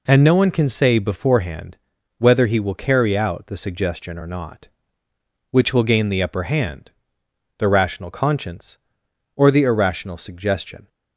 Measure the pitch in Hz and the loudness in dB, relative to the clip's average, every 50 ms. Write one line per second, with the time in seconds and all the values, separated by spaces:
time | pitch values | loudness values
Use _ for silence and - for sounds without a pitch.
0 | _ - 139 139 143 151 170 190 196 190 - - 151 135 - - 143 127 120 113 | _ 4 4 6 6 6 4 4 2 2 0 0 -2 -2 0 2 2 2 2 2
1 | 98 104 95 - - 135 127 113 90 87 80 80 85 - - _ _ _ _ _ | 0 -2 -6 -2 0 2 2 2 2 -2 -10 -10 -12 -16 -18 _ _ _ _ _
2 | _ _ _ _ 117 120 123 123 127 104 117 110 101 101 92 - - - 135 131 | _ _ _ _ 4 4 4 4 2 0 0 -2 -2 -4 -6 -6 -2 0 0 2
3 | 120 107 98 101 110 101 - - - _ 104 - - 101 90 - 98 87 82 - | 2 0 0 -2 -2 -4 -4 -8 -10 _ -12 -10 -8 -10 -4 -4 -4 -4 -4 -8
4 | - 90 85 85 82 85 90 90 82 85 87 _ - _ _ _ _ _ _ _ | -12 -12 -12 -12 -10 -10 -10 -10 -10 -12 -14 _ -20 _ _ _ _ _ _ _
5 | _ _ _ _ _ _ _ _ _ _ - 131 120 - - 123 113 113 117 110 | _ _ _ _ _ _ _ _ _ _ 0 0 2 2 0 0 2 2 2 2
6 | 107 104 98 92 92 87 - 92 87 82 143 156 123 78 73 - _ _ _ _ | 2 0 -2 -2 -2 -2 -4 -6 -4 -4 -4 -4 -4 -6 -8 -12 _ _ _ _
7 | _ _ _ _ _ _ _ _ _ _ _ _ 107 101 101 98 95 90 - - | _ _ _ _ _ _ _ _ _ _ _ _ 0 2 2 2 2 0 -4 -12
8 | 95 87 - - 131 147 151 135 - 95 85 - - - - _ _ _ _ _ | -14 -14 -6 -4 -2 -2 -2 -2 -6 -10 -12 -14 -18 -20 -20 _ _ _ _ _
9 | _ _ _ _ _ _ _ - 139 143 135 147 143 127 117 107 101 92 90 - | _ _ _ _ _ _ _ 2 2 4 4 4 2 2 2 2 0 0 -2 -4
10 | - 98 87 - - - 87 87 92 101 98 92 - - - - 104 _ _ _ | -10 -12 -12 -12 -14 -18 -16 -6 -2 -2 -2 -2 -6 -14 -16 -20 _ _ _ _
11 | _ _ _ | _ _ _